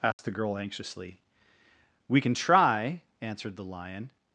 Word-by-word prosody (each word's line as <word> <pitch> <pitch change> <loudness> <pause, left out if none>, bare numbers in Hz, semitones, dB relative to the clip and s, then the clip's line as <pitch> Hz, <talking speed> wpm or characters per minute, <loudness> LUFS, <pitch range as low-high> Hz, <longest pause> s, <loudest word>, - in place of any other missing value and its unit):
asked - - -1
the - - -4
girl 105 -2 -3
anxiously. 95 -2 -10 0.9
"We 135 +3 +5
can 125 -3 +1
try," 165 - +4 0.2
answered 105 -3 -8
the 100 - -12
Lion. 95 +6 -12
105 Hz, 140 wpm, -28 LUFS, 95-120 Hz, 0.9 s, We